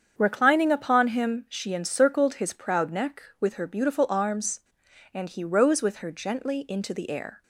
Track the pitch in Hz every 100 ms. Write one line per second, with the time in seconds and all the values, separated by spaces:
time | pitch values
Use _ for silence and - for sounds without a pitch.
0 | _ - 208 - 254 311 320 294 - 247
1 | 247 240 233 233 - - 202 180 175 -
2 | 277 277 277 - 180 - - 175 160 175
3 | 277 - - _ 202 - 170 202 269 277
4 | - 196 208 208 208 - _ _ _ -
5 | - 190 180 - 170 190 269 302 208 202
6 | 170 160 190 254 262 277 277 196 202 180
7 | - 143 - -